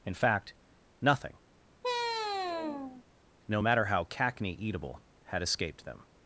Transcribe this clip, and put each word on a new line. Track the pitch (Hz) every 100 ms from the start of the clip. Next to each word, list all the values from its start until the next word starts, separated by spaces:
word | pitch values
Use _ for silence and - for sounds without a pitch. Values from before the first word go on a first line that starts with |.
In | -
fact, | 90 123 104 - - - - _ _
nothing, | 127 139 - - _ - _ - 494 480 466 453 427 392 359 330 320 277 269 254 - - - _ -
no | 107
matter | 107 120 101
how | 98
cackney | 85 - 127 - 101
eatable, | 85 107 92 71 62 - _
had | - 92
escaped | 87 - 82 -
them. | - 52 - -